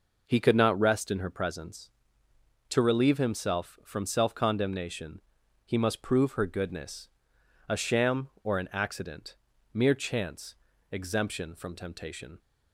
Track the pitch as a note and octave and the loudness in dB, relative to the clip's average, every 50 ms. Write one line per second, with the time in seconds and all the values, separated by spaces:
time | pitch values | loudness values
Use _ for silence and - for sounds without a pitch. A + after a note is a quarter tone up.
0 | _ _ _ _ _ _ B2+ A#2 - B2+ A2+ A2+ A2+ A2+ F#2+ F#2+ G#2+ G#2+ A2 - | _ _ _ _ _ _ 0 4 6 6 6 8 6 6 4 4 4 4 4 2
1 | - - G#2 F2+ F#2+ F2+ - - F#2+ E2+ E2+ E2 D#2 - - - - _ _ _ | -2 -4 -4 -4 -4 -6 -4 -4 -4 -4 -4 -8 -12 -14 -16 -18 -20 _ _ _
2 | _ _ _ _ _ _ _ _ _ _ _ _ _ _ - C3 A#2+ A#2 A#2 A#2 | _ _ _ _ _ _ _ _ _ _ _ _ _ _ 0 2 4 4 4 6
3 | B2 C#3 C#3+ C3+ C3+ A#2+ G#2+ - - G#2 F2+ F2 F2 - - _ _ - - G#2+ | 4 4 4 4 0 0 -2 -2 -2 -2 -2 -2 -4 -8 -18 _ _ -8 -6 -6
4 | G2+ - - A#2+ A2+ A2+ - - B2 A2 G#2+ G2+ G2+ F#2+ F#2+ F#2 F2 E2+ - - | -4 -2 2 2 2 2 2 0 0 0 2 0 -2 -2 -2 -4 -6 -6 -8 -10
5 | D#2+ D#2+ D#2+ - _ _ _ _ _ _ _ _ _ _ A#2+ A#2 A2+ A2+ - - | -12 -12 -14 -18 _ _ _ _ _ _ _ _ _ _ 0 2 2 2 0 -2
6 | - - B2+ B2+ C#3 C3+ - - G#2 F2+ - G2 G2 F2 F2+ E2 C#2 - - - | -2 2 4 4 4 2 0 -2 -2 -2 -2 -4 -4 -4 -4 -10 -10 -10 -14 -16
7 | - _ _ _ _ _ _ _ _ _ _ _ _ - - - - - B2 A#2 | -16 _ _ _ _ _ _ _ _ _ _ _ _ -4 -4 -4 0 0 2 4
8 | A#2+ B2+ B2+ C3+ C3+ - _ _ _ G#2+ G2+ F#2 F2+ - - G2 G#2 - - - | 4 2 2 0 -4 -8 _ _ _ -2 -2 -2 -2 -4 -2 -4 -4 -4 -4 -10
9 | F2+ E2 D2+ - _ - - _ _ _ _ _ _ _ _ G#2+ B2 C#3 C#3 C3+ | -10 -10 -12 -14 _ -20 -20 _ _ _ _ _ _ _ _ 2 4 4 4 2
10 | - - - A#2 G2 D#2+ D2 - - - - _ _ _ _ _ _ _ - G2 | -2 -4 -4 -4 -4 -4 -8 -12 -18 -18 -20 _ _ _ _ _ _ _ -10 -8
11 | F#2 F2+ F#2+ G#2+ G#2+ G#2 - - F2+ D#2+ D#2+ - - F2+ E2+ - F2+ F2 E2 - | -6 -2 -2 -2 -2 -2 -4 -8 -10 -10 -10 -12 -12 -12 -12 -10 -12 -12 -12 -12
12 | - D#2+ D#2+ - - C2+ F2 - _ _ _ _ _ _ | -12 -12 -12 -12 -16 -16 -18 -20 _ _ _ _ _ _